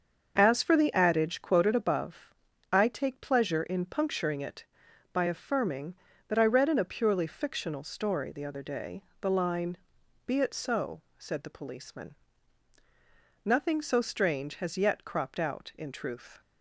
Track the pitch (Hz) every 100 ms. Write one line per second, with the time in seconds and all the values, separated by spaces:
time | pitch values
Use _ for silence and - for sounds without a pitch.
0 | _ _ _ - 208 240 - 311 302 -
1 | 175 160 160 - - 175 185 226 185 139
2 | 147 - - _ _ _ _ 190 233 -
3 | 269 254 - 254 208 160 - 180 180 -
4 | 302 - 151 143 139 - - _ - -
5 | _ 180 175 170 - 277 214 135 151 180
6 | _ _ _ 214 220 247 277 294 - -
7 | 220 190 160 - 285 - 170 143 156 -
8 | 214 170 131 147 143 143 139 135 - 190
9 | _ _ 196 190 180 175 175 175 _ _
10 | _ _ - 269 277 - - 226 - 165
11 | _ _ - 151 - - 139 127 - -
12 | - 143 _ _ _ _ _ _ _ _
13 | _ _ _ _ 202 254 - 311 302 240
14 | 233 - 190 139 143 - 170 - 202 -
15 | - 165 135 - 156 - - - 151 -
16 | 135 120 - - _ _